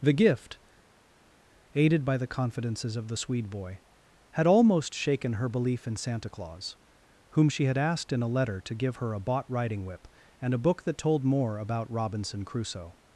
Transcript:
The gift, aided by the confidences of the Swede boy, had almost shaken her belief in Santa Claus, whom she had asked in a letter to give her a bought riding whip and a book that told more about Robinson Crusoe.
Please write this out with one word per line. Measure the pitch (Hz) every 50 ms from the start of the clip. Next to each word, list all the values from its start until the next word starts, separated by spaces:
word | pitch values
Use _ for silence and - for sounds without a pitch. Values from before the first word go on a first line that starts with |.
| 131
The | 143 147
gift, | 147 220 214 135 - - - - - _ _ _ _ _ _ _ _ _ _ _ _ _ _ _ _ _ _ _ _ _ _ _
aided | 143 151 156 160 160 135
by | 135 135
the | 123 127 -
confidences | - - 131 120 - - 117 117 110 - - 117 107
of | 120 110 110
the | 117
Swede | - - - 127 120 110 101
boy, | 104 101 95 90 95 - _ _ _ _ _ _ _ _ _ _
had | - - 160
almost | 170 190 226 240 220 190 165 139 - -
shaken | - - 147 143 135 - 127 117
her | 101 127 127
belief | 110 123 123 127 123 120 - 123
in | 113
Santa | - - 123 117 110 - 107
Claus, | - - 90 82 82 85 - - - _ _ _ _ _ _ _ _ _ _ _
whom | - 156 156 151
she | - - 143
had | 131 127 135
asked | 143 160 170 156 - -
in | 139 123
a | 120 117
letter | 120 131 131 117 98 95
to | - - 120
give | 110 131 131 120
her | - 131 113
a | 107 101
bought | 95 127 127 139 131 -
riding | 127 120 120 117 110 101 95
whip | 95 90 - - - _ - - - _ _
and | 127 123
a | 127 120
book | 117 170 180 -
that | - 175 147
told | - - 156 156 147 131
more | 131 135 139 131 113 107 104
about | 107 104 117 117 113 110
Robinson | 117 113 113 107 104 107 98 - - 101
Crusoe. | 98 - - 117 110 - - 98 85 82 - _ _ _ _